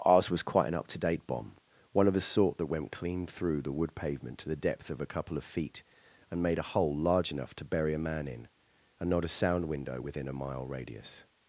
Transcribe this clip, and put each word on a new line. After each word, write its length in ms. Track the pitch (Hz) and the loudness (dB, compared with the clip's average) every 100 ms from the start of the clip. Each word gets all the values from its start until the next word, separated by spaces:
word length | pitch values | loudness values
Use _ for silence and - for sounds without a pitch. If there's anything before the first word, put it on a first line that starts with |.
Ours 280 | 85 90 - | 10 8 8
was 100 | 87 | 0
quite 240 | - 98 65 | 4 4 4
an 60 | |
up 140 | 82 - | -2 -4
to 100 | 85 | -2
date 300 | 85 82 - | 0 0 -2
bomb, 300 | 62 52 - _ _ _ | -6 -6 -16 _ _ _
one 160 | 98 101 | 4 6
of 60 | |
the 80 | 95 | 4
sort 360 | - - 95 - | 2 4 4 2
that 80 | |
"went 260 | 78 80 73 | -2 -2 -4
clean 360 | - 87 90 87 | -6 -4 -4 -6
through 340 | - 87 76 | -2 0 0
the 100 | 69 | -2
wood 220 | 69 82 | -2 -2
pavement 460 | - 76 71 62 - | -2 -6 -4 -8 -10
to 100 | - | -6
the 60 | |
depth 340 | 76 85 - - | -2 -2 -2 -8
of 100 | 69 | -8
a 40 | |
couple 320 | 71 82 - 76 | -6 -6 -4 -6
of 60 | |
feet, 400 | - - 78 - - - - - _ | -4 -6 -4 -8 -16 -20 -20 -20 _
and 120 | 87 | -2
made 160 | 87 82 | 0 0
a 60 | |
hole 320 | 78 107 80 | 0 0 2
large 360 | 73 85 90 85 | 2 2 2 2
enough 220 | 71 62 | -4 -8
to 100 | - | -10
bury 280 | 76 85 78 | -4 0 0
a 60 | 78 | 0
man 280 | 80 78 71 | -2 -4 -6
in, 200 | 58 58 _ _ _ _ _ | -8 -14 _ _ _ _ _
and 100 | 87 | 0
not 160 | 87 | 2
a 20 | 82 | 2
sound 380 | - 92 87 80 | 2 2 2 0
window 340 | 73 64 64 | -4 -4 -6
within 280 | 69 71 67 | -6 -6 -6
a 60 | |
mile 320 | 67 67 65 65 | -6 -6 -6 -6
radius." 600 | 67 57 53 - - - _ | -8 -8 -12 -12 -14 -16 _